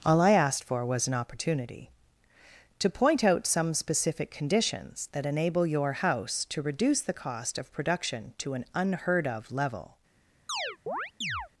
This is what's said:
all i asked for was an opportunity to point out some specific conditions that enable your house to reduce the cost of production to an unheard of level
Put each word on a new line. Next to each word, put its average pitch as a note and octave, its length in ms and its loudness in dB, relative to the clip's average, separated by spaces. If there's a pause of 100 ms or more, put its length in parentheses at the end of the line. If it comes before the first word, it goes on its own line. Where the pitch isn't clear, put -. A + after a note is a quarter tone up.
all D#3+ 160 6
i F#3 120 8
asked D3+ 320 4
for B2 200 -2
was B2 240 0
an C3 60 0
opportunity B2 760 -4 (880)
to G3 100 2
point C4+ 340 4
out F#3 220 4
some E3 300 0
specific - 560 -2
conditions - 800 -2
that C#3+ 160 -4
enable E3 400 2
your C#3+ 260 0
house C3+ 560 -2
to D3+ 140 -6
reduce G#3 380 2
the - 120 -4
cost A#2 460 -6
of - 120 -10
production C#3 680 -4
to C#3 160 -4
an B2 180 -6
unheard F3+ 540 0
of A2+ 240 -6
level B2 460 -4 (1600)